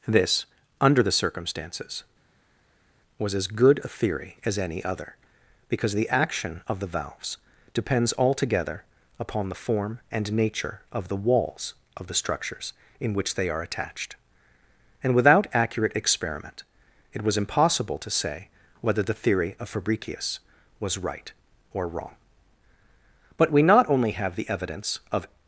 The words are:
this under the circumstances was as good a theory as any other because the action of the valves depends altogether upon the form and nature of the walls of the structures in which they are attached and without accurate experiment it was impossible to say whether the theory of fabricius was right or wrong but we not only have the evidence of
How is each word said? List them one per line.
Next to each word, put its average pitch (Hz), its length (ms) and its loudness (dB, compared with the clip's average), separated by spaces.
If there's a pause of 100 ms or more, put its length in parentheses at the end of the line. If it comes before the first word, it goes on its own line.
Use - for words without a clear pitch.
this 104 380 4 (340)
under 139 240 6
the 98 80 4
circumstances - 920 -4 (1160)
was 104 160 -2
as 95 140 -2
good 127 320 6
a - 80 -10
theory - 580 -4
as 101 120 -2
any 87 260 -4
other - 320 -6 (520)
because 107 260 0
the 110 140 0
action 127 600 -2
of 98 120 -4
the 98 80 -4
valves 80 500 -8 (360)
depends 120 420 0
altogether 107 680 0 (340)
upon 107 300 -4
the 92 80 -6
form 110 440 -2 (120)
and 104 200 -4
nature - 500 -2 (100)
of 98 160 -6
the 101 80 -2
walls 104 580 0 (220)
of 90 100 -10
the - 80 -10
structures - 600 -6 (260)
in 107 140 -2
which 98 200 -2
they 92 160 -2
are 80 140 -4
attached - 520 -8 (880)
and 127 120 2
without 143 400 6
accurate 113 420 0
experiment - 680 -4 (500)
it 107 80 -6
was 107 160 2
impossible 104 600 0
to - 120 -12
say - 380 -6 (340)
whether 107 200 2
the 107 120 0
theory 95 440 2
of - 120 -10
fabricius - 680 -4 (400)
was 98 180 -4
right 87 340 -8 (400)
or 90 160 -2
wrong - 260 -8 (1200)
but 160 120 4
we 147 120 6
not 202 260 6
only 127 240 2
have 92 240 -4
the - 140 -6
evidence 87 500 -6 (120)
of 98 140 -2 (220)